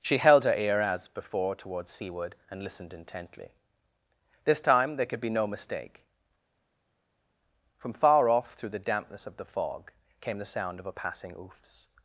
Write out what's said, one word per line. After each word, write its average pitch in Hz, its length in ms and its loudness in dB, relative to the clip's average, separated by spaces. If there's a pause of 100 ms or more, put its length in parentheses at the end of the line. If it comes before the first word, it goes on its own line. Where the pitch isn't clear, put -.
She - 160 2
held 143 280 8
her 120 100 4
ear 104 260 2
as 95 260 -2
before 95 480 -4
towards 90 360 -10
seaward 87 460 -8 (140)
and 98 140 -10
listened 92 300 -12
intently. 85 580 -14 (920)
This 151 160 4
time 139 340 4
there 123 100 0
could 113 140 -6
be 117 100 -4
no 110 160 2
mistake; 98 580 -10 (1700)
from - 160 -10
far 147 360 6
off 120 260 2
through 110 160 -10
the 101 180 -6
dampness 104 380 -4
of 98 100 -14
the - 100 -10
fog 85 460 -6 (280)
came 104 180 -6
the 101 80 -8
sound 90 340 -6
of 92 60 -14
a 95 60 -8
passing - 440 -8
oofs. - 500 -18 (180)